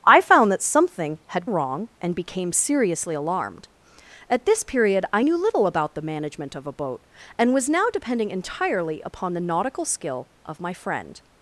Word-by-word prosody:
I - - +12
found 345 - +7
that 190 - -1
something 170 - +2
had 180 -1 -4
wrong, 165 - -3
and 175 0 -3
became 180 -1 -5
seriously 185 - +2
alarmed. 160 +5 -4 0.6
At 245 -1 0
this 435 +1 +4
period 210 -7 +2
I 205 +3 +3
knew 330 +6 +2
little 430 - +2
about 160 -4 -1
the 150 - -8
management 150 -2 -8
of 140 0 -12
a 140 - -7
boat, 130 -2 -8 0.3
and 240 +3 +4
was 275 +2 +2
now 375 +7 +3
depending 245 - -3
entirely 185 - -3
upon 185 -1 -7
the 170 - -4
nautical 175 - -2
skill 130 - -3 0.2
of 155 +1 -13
my 175 +1 -6
friend. - - -8
185 Hz, 180 wpm, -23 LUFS, 155-260 Hz, 0.6 s, I